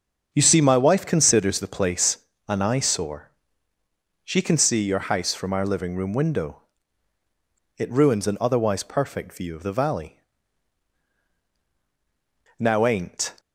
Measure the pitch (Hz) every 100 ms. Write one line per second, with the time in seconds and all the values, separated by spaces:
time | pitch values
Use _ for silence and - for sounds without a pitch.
0 | _ _ _ - - 170 143 127 139 190
1 | - 175 - 113 95 - 98 - 92 90
2 | - - _ _ - 98 101 131 - -
3 | 78 73 - _ _ _ _ _ _ _
4 | _ _ - 180 - 160 - 117 101 95
5 | - 101 90 - 95 95 98 98 90 90
6 | 95 113 160 127 76 - _ _ _ _
7 | _ _ _ _ _ _ _ - 113 123
8 | 147 107 101 101 123 127 110 98 - -
9 | 143 - 90 - 90 80 92 98 147 104
10 | 76 _ _ _ _ _ _ _ _ _
11 | _ _ _ _ _ _ _ _ _ _
12 | _ _ _ _ _ _ 117 107 117 104
13 | 87 - - - _